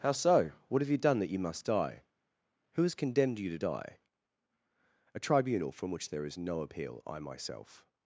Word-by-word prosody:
"How 140 +1 +3
so; 140 - +6 0.2
what 135 - +2
have 145 - 0
you 145 - +4
done 140 -3 +5
that 95 - -1
you 95 - -2
must 85 -3 -4
die? - - 0 0.7
Who 165 - +4
has 175 -1 +2
condemned 130 -5 +2
you 95 -2 -3
to 85 - -6
die?" - - -4 1.1
"A - - -7
tribunal 130 - +3
from 90 +5 -6
which 85 - -5
there 75 0 -4
is 75 - -8
no 85 -2 -4
appeal 65 -5 -8
I 75 0 -8
myself." 70 -4 -10
100 Hz, 195 wpm, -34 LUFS, -, 1.1 s, so